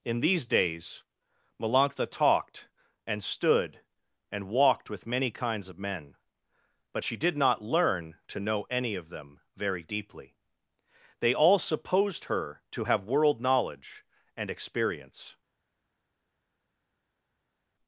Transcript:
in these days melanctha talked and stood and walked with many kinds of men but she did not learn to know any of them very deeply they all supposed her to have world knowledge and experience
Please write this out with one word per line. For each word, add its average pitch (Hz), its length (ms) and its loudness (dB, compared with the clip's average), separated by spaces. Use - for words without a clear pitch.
in 117 180 0
these 165 240 2
days 90 580 0
melanctha 127 500 2
talked - 600 0
and 107 180 -4
stood 107 580 0
and 101 180 -6
walked 127 400 2
with 104 160 -8
many 127 240 -2
kinds 110 400 -4
of 92 100 -14
men 92 380 -8
but 110 100 -2
she 113 160 -6
did 156 180 0
not 131 280 2
learn 107 540 0
to - 120 -6
know 104 300 -2
any 123 240 -2
of 85 160 -8
them 76 300 -12
very 98 280 -2
deeply 80 520 -10
they 120 140 2
all 170 240 6
supposed 190 680 0
her 82 360 -4
to 120 120 -6
have 101 240 0
world 139 340 2
knowledge 113 680 -2
and 104 140 -6
experience 87 840 -6